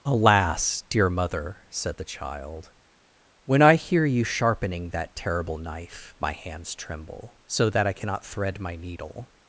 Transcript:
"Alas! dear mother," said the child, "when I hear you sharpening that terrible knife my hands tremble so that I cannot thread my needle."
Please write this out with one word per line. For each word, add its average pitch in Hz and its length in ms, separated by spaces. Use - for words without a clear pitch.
"Alas! 107 840
dear 101 200
mother," 87 480
said - 280
the 80 80
child, 71 680
"when 135 160
I 156 140
hear 165 300
you 123 180
sharpening 92 640
that 85 260
terrible 85 420
knife 82 640
my 76 120
hands 80 420
tremble - 640
so 113 240
that 104 180
I 95 40
cannot 101 320
thread 98 360
my 87 160
needle." 82 540